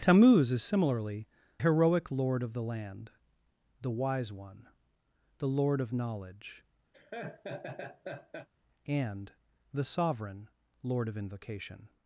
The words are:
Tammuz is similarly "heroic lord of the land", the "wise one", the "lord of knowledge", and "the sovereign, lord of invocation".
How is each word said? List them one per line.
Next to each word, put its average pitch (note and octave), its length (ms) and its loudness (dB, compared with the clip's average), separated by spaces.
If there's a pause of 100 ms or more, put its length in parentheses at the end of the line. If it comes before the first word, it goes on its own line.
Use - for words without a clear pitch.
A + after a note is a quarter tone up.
Tammuz F#3 500 8
is B2 120 0
similarly A2+ 640 0 (300)
"heroic E3 540 4
lord C3 320 0
of A#2 100 -6
the A#2+ 100 -6
land", A2 500 -8 (680)
the B2 100 -4
"wise B2+ 420 -2
one", G2 340 -16 (720)
the C#3+ 80 -4
"lord C#3 340 2
of A#2+ 120 -4
knowledge", G#2+ 720 -8 (2250)
and A2 480 -4 (400)
"the C#3 100 -4
sovereign, A2 680 -4 (320)
lord B2 260 -2
of G#2 80 -8
invocation". G2+ 720 -10 (160)